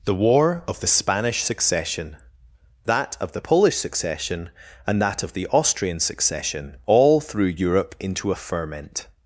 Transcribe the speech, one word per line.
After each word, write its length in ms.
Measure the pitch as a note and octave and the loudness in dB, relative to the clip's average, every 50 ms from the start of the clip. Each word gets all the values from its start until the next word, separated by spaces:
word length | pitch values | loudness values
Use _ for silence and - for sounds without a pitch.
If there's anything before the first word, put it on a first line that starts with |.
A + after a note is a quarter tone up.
| - | 0
The 100 | - G2 | -2 0
War 480 | F#2 G#2 A2+ B2 C#3+ D3+ E3+ F3 E3+ - | 2 4 4 6 6 4 2 0 -2 -6
of 120 | - C#3 - | -8 -8 -4
the 80 | - | 0
Spanish 560 | - - - - - F#2+ G2+ A2+ A#2+ A#2 - - | 0 0 2 2 0 0 0 0 -2 -2 -2 -4
Succession, 720 | - A2+ - - - F2+ E2 D#2+ - - - D#2+ D2+ D2+ - - - _ _ - - _ _ _ _ _ _ _ | -4 -4 -2 0 0 0 0 -2 -4 -6 -8 -8 -10 -14 -18 -20 -20 _ _ -20 -20 _ _ _ _ _ _ _
that 300 | A2+ A2+ B2+ C#3 - - - | 0 0 0 0 -4 -6 -8
of 120 | G2 F2 - | -8 -8 -8
the 80 | - | -12
Polish 380 | - - D#3+ F3+ G#3 E3+ - | 0 2 4 6 6 4 2
Succession, 760 | - - - - - - E2+ D#2 D2+ - - F#2 E2+ E2+ E2+ _ - - - - - - | 0 -6 -6 -6 -4 -4 -4 -6 -6 -6 -6 -6 -6 -8 -12 _ -20 -20 -20 -20 -8 -2
and 160 | - G#2 G2+ | 0 2 2
that 220 | G#2 G2+ F#2+ - - | 2 0 0 -4 -8
of 80 | F2+ | -6
the 160 | - F#2+ F2+ - | -6 -6 -4 2
Austrian 500 | - D3 D#3 - - - G2+ F#2 E2+ D#2+ | 2 2 2 2 -2 0 -2 -4 -2 -4
Succession 800 | - - - - - - E2 D2 - - - D2+ C#2+ C#2 C#2 - _ | -4 -6 -4 -2 -2 -2 -2 -4 -6 -6 -8 -8 -10 -12 -16 -10 _
all 320 | - G#2 A#2+ C3+ D3 D#3 D3+ | 4 6 6 8 6 6 4
threw 280 | D3+ - - G#2 G2+ | 2 -2 0 2 2
Europe 500 | F#2 E2+ D#2 F#2 F2 F2 G2 F2+ - - _ | 2 2 0 0 2 2 2 0 0 -10 _
into 320 | - F#2+ F#2 - - G2+ | -6 -6 -6 -4 -2 -2
a 60 | - | -4
ferment. 720 | - - - F2+ E2+ E2 D#2 D2+ D2 D2 - - - - - _ _ _ | -4 -4 -6 -4 -4 -4 -6 -8 -12 -12 -10 -12 -12 -12 -12 _ _ _